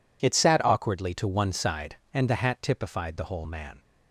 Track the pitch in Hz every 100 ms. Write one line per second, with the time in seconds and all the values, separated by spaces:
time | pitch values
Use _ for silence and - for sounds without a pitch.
0 | _ _ 131 - 165 160 120 110 - 95
1 | 92 87 104 95 98 - - 78 76 -
2 | _ 139 127 113 127 123 - 127 - -
3 | 85 80 98 90 80 82 73 - _ _
4 | _